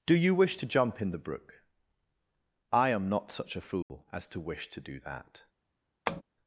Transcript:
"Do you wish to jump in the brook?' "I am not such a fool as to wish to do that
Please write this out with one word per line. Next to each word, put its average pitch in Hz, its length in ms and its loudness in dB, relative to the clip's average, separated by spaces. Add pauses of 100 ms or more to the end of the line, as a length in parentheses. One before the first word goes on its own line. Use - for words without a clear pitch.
"Do 165 100 6
you 175 180 4
wish 185 240 4
to - 80 -6
jump 123 360 2
in 98 100 0
the 87 60 -4
brook?' - 460 -10 (1080)
"I 123 180 6
am 98 200 0
not 104 220 0
such - 240 -6
a 87 60 -6
fool 82 500 -8
as 87 160 -8
to - 120 -10
wish 80 300 -8
to - 120 -12
do 67 200 -12
that - 420 -12 (1040)